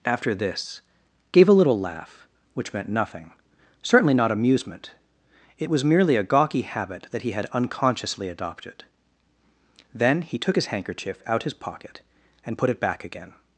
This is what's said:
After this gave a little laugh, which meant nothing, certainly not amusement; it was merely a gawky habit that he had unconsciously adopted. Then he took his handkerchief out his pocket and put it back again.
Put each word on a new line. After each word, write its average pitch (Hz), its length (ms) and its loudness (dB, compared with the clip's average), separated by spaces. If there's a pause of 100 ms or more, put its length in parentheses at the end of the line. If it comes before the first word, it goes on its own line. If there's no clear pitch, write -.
After 120 280 -2
this 98 480 -6 (500)
gave 180 160 8
a 208 60 8
little 151 260 6
laugh, 85 480 -10 (260)
which - 200 -8
meant 101 160 -8
nothing, 98 420 -4 (500)
certainly 220 320 4
not 117 180 2
amusement; 110 600 -2 (680)
it 160 100 -6
was 147 160 0
merely 156 320 4
a 104 80 2
gawky 139 380 2
habit 95 500 -8
that 110 100 -6
he 117 100 -4
had 104 200 -4
unconsciously 123 760 -2
adopted. 87 560 -10 (1080)
Then 127 280 2
he 123 160 -8
took - 180 -2
his - 120 0
handkerchief 95 600 -8
out 113 160 -2
his - 100 -6
pocket - 480 -14 (440)
and 117 120 -8
put 127 140 0
it 113 80 -4
back 92 240 -4
again. 90 300 -16 (240)